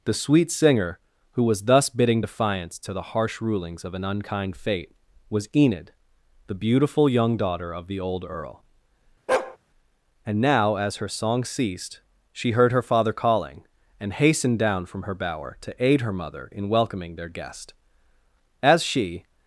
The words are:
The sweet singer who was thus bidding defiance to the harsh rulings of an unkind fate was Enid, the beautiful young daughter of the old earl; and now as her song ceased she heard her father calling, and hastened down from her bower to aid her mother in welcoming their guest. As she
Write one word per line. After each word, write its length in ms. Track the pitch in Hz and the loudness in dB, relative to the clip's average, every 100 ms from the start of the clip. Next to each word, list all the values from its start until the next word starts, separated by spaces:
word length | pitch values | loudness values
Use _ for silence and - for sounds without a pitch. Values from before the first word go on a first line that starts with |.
The 100 | - | -2
sweet 340 | 107 - 156 170 | -4 4 4 4
singer 480 | - 156 120 87 - _ _ _ | 4 4 4 2 -6 _ _ _
who 100 | - | 0
was 200 | 117 104 | 2 2
thus 280 | 104 131 - | 4 4 4
bidding 320 | 117 120 113 | 0 2 2
defiance 580 | 107 - 107 95 85 - | -2 -2 -2 -2 -6 -12
to 140 | - | -8
the 180 | 95 - | -8 -4
harsh 300 | 113 110 - | -2 -2 -2
rulings 420 | 113 104 85 85 | -2 -2 -4 -10
of 100 | 92 | -10
an 120 | 92 | -6
unkind 500 | 98 101 - 101 98 | -4 -4 -4 -4 -4
fate 360 | 90 - 95 78 _ _ _ _ | -6 -4 -4 -6 _ _ _ _
was 200 | 104 101 | -4 0
Enid, 380 | 147 143 87 78 _ _ _ _ _ - | 4 4 2 -8 _ _ _ _ _ -12
the 80 | |
beautiful 540 | 95 107 127 143 - 147 | -4 2 2 2 4 4
young 280 | 120 113 113 | 4 2 2
daughter 360 | 101 87 87 | -2 -4 -8
of 140 | 85 87 | -10 -8
the 120 | 98 | -6
old 260 | 92 92 | -4 -6
earl; 380 | 87 80 69 52 _ _ _ _ _ _ - 508 - - _ _ _ _ _ _ - | -6 -10 -10 -14 _ _ _ _ _ _ -2 0 -2 -16 _ _ _ _ _ _ -4
and 120 | 104 | 0
now 360 | 139 131 104 | 2 4 2
as 220 | 101 101 - | 0 -4 -4
her 120 | 101 | -8
song 340 | - 110 120 | -4 -2 -2
ceased 580 | 123 - 113 90 - - _ _ _ | -2 -4 -4 -4 -12 -18 _ _ _
she 200 | - 123 | -4 -2
heard 200 | 113 123 | 4 4
her 120 | 123 | 4
father 300 | - 117 110 | 2 2 2
calling, 500 | 101 117 110 73 76 _ _ _ _ | 0 0 0 -2 -14 _ _ _ _
and 140 | 101 | -10
hastened 460 | 95 151 151 127 113 | 2 2 4 0 0
down 260 | 110 92 | 0 0
from 180 | 90 98 | -6 -10
her 120 | 92 | -10
bower 420 | 92 90 78 67 - | -6 -6 -6 -10 -12
to 140 | - - | -16 -2
aid 180 | 127 143 | 2 2
her 120 | 117 | 2
mother 380 | 95 78 71 64 | -4 -8 -12 -14
in 180 | - 101 | -8 0
welcoming 460 | 113 113 98 85 | 0 0 -4 -10
their 140 | 85 85 | -10 -12
guest. 440 | 85 67 - - _ _ _ _ _ _ _ _ _ | -12 -14 -14 -20 _ _ _ _ _ _ _ _ _
As 220 | 131 165 | 4 4
she 420 | - 135 95 90 _ _ | 2 -2 -2 -6 _ _